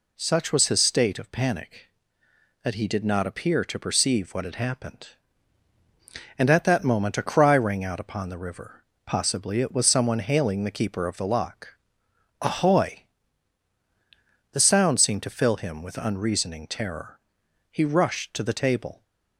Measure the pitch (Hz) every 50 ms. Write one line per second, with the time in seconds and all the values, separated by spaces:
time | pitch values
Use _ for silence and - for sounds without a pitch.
0 | _ _ _ - - - 165 165 - - - 135 - - 107 - - - - 139
1 | 123 104 92 - - _ - - 127 131 104 78 - - - - - _ _ _
2 | _ _ _ _ _ _ _ _ _ _ _ _ _ 120 104 107 110 98 - 104
3 | 98 107 104 101 95 95 - - - 170 170 131 92 - - 101 - 98 - -
4 | - 135 127 107 90 - - 95 87 90 82 - 117 127 127 _ - - - _
5 | - - _ _ _ _ _ _ _ _ _ _ _ _ _ _ _ _ _ _
6 | _ - - - - - - - 131 127 156 170 - 190 175 - - 135 117 107
7 | 101 104 - - - - - 160 147 147 143 135 113 104 101 95 95 92 90 -
8 | - - - 104 95 87 90 85 92 87 85 - - - - - _ _ _ _
9 | _ - - 95 87 - - 95 98 98 101 117 131 - - 131 120 - - 135
10 | 120 120 113 113 98 - 139 156 143 107 95 98 101 101 - - 117 98 - -
11 | 87 87 90 - 98 98 117 117 82 78 - _ - - _ _ _ _ _ _
12 | _ _ _ _ _ _ _ _ - - - - - 185 196 151 92 - - -
13 | _ _ _ _ _ _ _ _ _ _ _ _ _ _ _ _ _ _ _ _
14 | _ _ _ _ _ _ _ _ _ _ _ 143 - - 208 196 196 170 127 -
15 | - - 107 95 - 104 - - 139 120 107 - - 90 80 78 82 90 - -
16 | 113 113 101 95 104 113 104 95 - 92 80 80 80 - - - 110 95 82 78
17 | - - - _ _ _ _ _ _ _ _ _ _ _ _ - 156 147 147 175
18 | 175 139 - - - - - - 113 113 110 - - 131 127 117 - - - _
19 | _ _ _ _ _ _ _